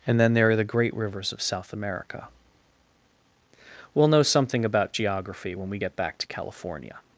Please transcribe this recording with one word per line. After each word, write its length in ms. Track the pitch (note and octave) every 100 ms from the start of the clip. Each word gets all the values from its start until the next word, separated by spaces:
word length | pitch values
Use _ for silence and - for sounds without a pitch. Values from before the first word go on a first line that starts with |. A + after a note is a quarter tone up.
| -
And 120 | A#2
then 140 | A#2
there 160 | A#2 A2+
are 60 |
the 80 | A2
great 320 | G#2 A#2 A#2
rivers 360 | - G#2+ G2 F#2+
of 100 | -
South 260 | - F#2 -
America. 520 | G#2 G2+ F#2 - - - _ _ _ _ _ _ _ _ _ _ _ _ _ - - -
We'll 140 | - D3+
know 160 | D3+
something 420 | C#3+ D3 C3 B2
about 280 | A2 G#2 G2+
geography 640 | - G#2 F#2+ F#2 F#2 F#2+
when 180 | F2+ F#2+
we 80 | G2+
get 200 | F#2+ -
back 220 | E2+ -
to 60 | -
California. 680 | - - - F2 D#2 A#1+ - _